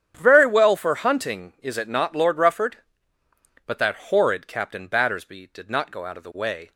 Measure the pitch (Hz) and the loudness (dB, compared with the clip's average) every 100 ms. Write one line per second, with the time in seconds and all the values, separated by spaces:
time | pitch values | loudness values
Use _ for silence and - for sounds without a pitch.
0 | _ - 196 285 269 214 214 196 165 147 | _ 0 6 6 6 4 4 2 -2 -2
1 | 240 277 139 101 87 _ 135 113 110 120 | -2 -2 -4 -8 -12 _ -8 -8 -4 -4
2 | 165 156 165 156 170 - 226 - _ _ | -4 0 0 4 2 2 -6 -6 _ _
3 | _ _ _ _ _ _ - 117 110 - | _ _ _ _ _ _ -12 -2 -2 -4
4 | - 202 156 92 - 117 101 98 92 117 | -2 2 2 -2 -6 -8 -8 -10 -4 0
5 | 123 95 - 98 92 - 92 127 - 101 | 0 -4 -10 -20 -18 -20 -8 -6 -6 -10
6 | 90 90 87 90 110 87 85 | -10 -12 -14 -6 -6 -6 -14